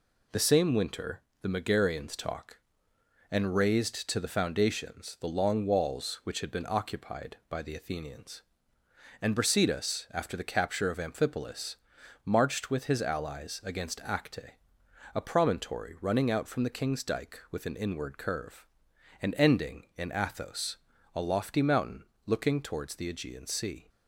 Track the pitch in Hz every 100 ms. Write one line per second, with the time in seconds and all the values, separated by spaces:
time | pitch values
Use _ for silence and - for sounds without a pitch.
0 | _ _ _ 98 - 147 175 117 87 -
1 | - - _ _ 98 92 82 104 95 80
2 | 71 - - - - - _ _ _ _
3 | _ _ _ 101 98 92 101 110 113 -
4 | - 104 87 104 87 82 107 - - -
5 | - - 85 87 98 107 98 101 78 65
6 | - - - - 76 92 - 107 - 90
7 | - 65 - - _ 80 78 76 - 87
8 | 76 67 - - _ _ _ _ _ _
9 | - - 110 107 - 202 147 69 - -
10 | - 87 - 90 - - 90 - 95 85
11 | 80 - 151 80 60 - - - _ _
12 | - - - 110 135 - - 131 - 131
13 | 90 76 76 71 76 - 95 92 85 -
14 | - 101 - - - _ _ _ _ -
15 | - - - 170 160 85 - 60 - 82
16 | 95 117 131 110 - - 123 - 135 131
17 | - 67 - - - 85 - 69 104 80
18 | 73 69 - 82 60 - _ _ _ _
19 | - - 98 92 151 110 71 65 - -
20 | 87 101 98 - - - - - _ _
21 | _ - 87 95 - 151 143 139 64 -
22 | - _ - 110 143 143 - 80 71 -
23 | 87 85 65 62 - - 104 67 - _